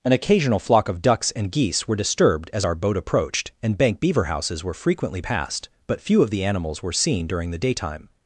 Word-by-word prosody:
An 130 - +4
occasional 145 - +3
flock 110 -4 +3
of 85 -4 -6
ducks 115 -3 +4
and 100 -5 -5
geese 125 - 0
were 110 - 0
disturbed 90 -5 +2
as 105 -2 -1
our 85 - +1
boat 100 +5 -1
approached 95 - -1
and 110 -3 -1
bank - - +3
beaver - - +2
houses 85 0 -4
were 90 -2 -5
frequently 170 - -2
passed, - - -4 0.2
but - - -4
few 210 0 +4
of - - +4
the 100 -2 -2
animals 85 -7 -3
were - - -5
seen 85 -2 +1
during 85 -1 -4
the 85 - -6
daytime. 85 -12 -4
100 Hz, 220 wpm, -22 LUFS, 85-115 Hz, 0.2 s, An